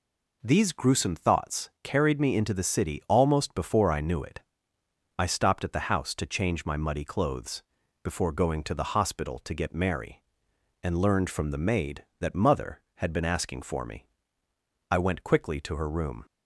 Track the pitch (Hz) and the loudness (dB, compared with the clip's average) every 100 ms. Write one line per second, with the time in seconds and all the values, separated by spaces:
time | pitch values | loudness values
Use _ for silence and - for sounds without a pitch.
0 | _ _ _ _ 110 170 208 - 127 135 | _ _ _ _ 4 4 4 2 4 4
1 | 101 82 - 92 - - - _ - 139 | 2 2 4 4 2 -8 -10 _ -2 2
2 | 151 143 143 104 107 95 90 - 85 73 | 2 4 2 2 2 0 0 0 0 -4
3 | - 107 139 143 - - - 110 95 76 | 2 4 6 4 0 -4 0 4 4 2
4 | 78 87 - - _ _ _ _ _ _ | 0 -2 -4 -12 _ _ _ _ _ _
5 | _ - 90 - 98 - 87 - - 92 | _ -4 -2 2 2 2 -2 -4 -2 -2
6 | - - 80 - 92 82 - 76 78 73 | -2 -8 -8 -2 -2 -2 -4 -2 -2 -4
7 | 71 - 78 64 57 - _ _ _ _ | -6 -2 -2 -4 -10 -14 _ _ _ _
8 | 90 - 87 76 85 78 73 76 73 107 | -10 -2 -2 0 0 0 -4 -4 -2 0
9 | 101 - 69 62 - 80 78 80 92 73 | -2 -4 -8 -8 -8 -6 -4 -2 -2 -2
10 | 53 - _ _ _ _ _ _ 90 85 | -8 -16 _ _ _ _ _ _ -2 2
11 | 101 98 90 - 76 71 87 117 71 71 | 2 2 2 -2 -4 -2 0 0 -2 -8
12 | _ _ 85 - 123 143 55 - _ _ | _ _ -4 2 2 2 -2 -14 _ _
13 | 87 82 82 87 - 65 - 67 60 52 | -4 -2 0 -2 -4 -8 -8 -8 -6 -12
14 | _ _ _ _ _ _ _ _ _ 90 | _ _ _ _ _ _ _ _ _ 0
15 | 92 85 - - - 73 - 76 78 80 | 2 -2 0 0 0 -8 -6 -4 -2 -2
16 | 76 57 - _ | -4 -6 -16 _